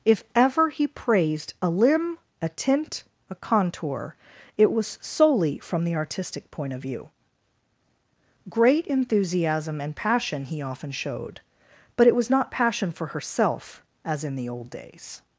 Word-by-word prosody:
If 225 Hz, -1 st, +4 dB
ever 265 Hz, +7 st, +5 dB
he 295 Hz, -1 st, -1 dB
praised 170 Hz, -, 0 dB
a 180 Hz, -, +1 dB
limb, 310 Hz, -, +3 dB, 0.2 s
a 165 Hz, -, -1 dB
tint, 270 Hz, -, -1 dB, 0.3 s
a 190 Hz, -, -9 dB
contour, 175 Hz, -7 st, -1 dB, 0.4 s
it 215 Hz, 0 st, +6 dB
was 215 Hz, -2 st, -2 dB
solely 245 Hz, -, +3 dB
from 170 Hz, -2 st, -3 dB
the 170 Hz, -1 st, -1 dB
artistic 155 Hz, +4 st, -5 dB
point 140 Hz, -4 st, -6 dB
of 130 Hz, -, -8 dB
view. 130 Hz, -2 st, -8 dB, 1.4 s
Great 255 Hz, +9 st, +4 dB
enthusiasm 180 Hz, -, 0 dB
and 150 Hz, +1 st, -6 dB
passion 215 Hz, -, -1 dB
he 150 Hz, +1 st, -6 dB
often 135 Hz, +2 st, -7 dB
showed, 135 Hz, -, -7 dB, 0.5 s
but 240 Hz, 0 st, +7 dB
it 240 Hz, -, +7 dB
was 240 Hz, 0 st, +1 dB
not 265 Hz, 0 st, +2 dB
passion 230 Hz, -7 st, +1 dB
for 165 Hz, -1 st, -7 dB
herself -, -, -2 dB, 0.2 s
as 155 Hz, -2 st, -3 dB
in 140 Hz, -3 st, -5 dB
the 125 Hz, -2 st, -5 dB
old 120 Hz, 0 st, -9 dB
days. -, -, -14 dB
180 Hz, 150 wpm, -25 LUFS, 155-245 Hz, 1.4 s, but